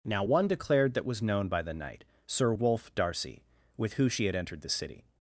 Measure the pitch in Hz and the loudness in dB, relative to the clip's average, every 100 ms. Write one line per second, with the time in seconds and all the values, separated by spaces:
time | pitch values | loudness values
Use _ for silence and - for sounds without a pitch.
0 | 113 101 101 156 196 185 - 139 135 131 | 0 0 4 2 2 -2 2 4 4 2
1 | - 110 110 101 95 87 82 80 69 - | -2 -2 0 0 0 -2 -2 -8 -10 -12
2 | - _ - - 120 107 120 117 - - | -20 _ -10 0 0 2 2 0 -2 -2
3 | 87 85 71 - _ _ _ - 107 - | 0 -2 -10 -12 _ _ _ -4 -4 2
4 | 131 - 101 90 87 80 78 - 76 - | 0 2 0 0 -4 -8 -6 -6 -6 -12
5 | _ _ | _ _